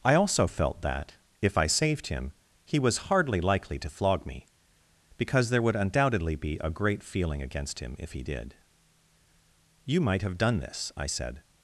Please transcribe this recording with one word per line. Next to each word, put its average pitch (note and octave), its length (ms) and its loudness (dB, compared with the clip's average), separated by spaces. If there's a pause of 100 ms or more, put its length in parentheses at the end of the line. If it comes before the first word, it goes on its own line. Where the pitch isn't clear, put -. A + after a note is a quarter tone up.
I C3 120 6
also F3 320 4
felt - 340 -2
that, C#2 320 -4 (280)
if G2+ 160 2
I D#2+ 100 4
saved D3+ 400 0
him, C2 260 -4 (320)
he D3+ 140 0
was B2 300 2
hardly C#3 320 2
likely F#2 380 0
to - 100 -8
flog F#2+ 360 0
me, B1+ 220 -12 (720)
because A#2+ 320 2
there A#2+ 120 4
would A2+ 140 4
undoubtedly G2 600 2
be D2+ 260 -6
a D#2+ 80 -2
great G2+ 340 -2
feeling D#2+ 380 -2
against C#2 380 -8
him B1+ 200 -8
if - 140 -12
he C2 100 -8
did." B1 340 -8 (1300)
"You D3 140 2
might G2 220 2
have F#2 160 -4
done A2 220 2
this," - 360 -8
I C#2+ 100 -6
said. B1 360 -6 (220)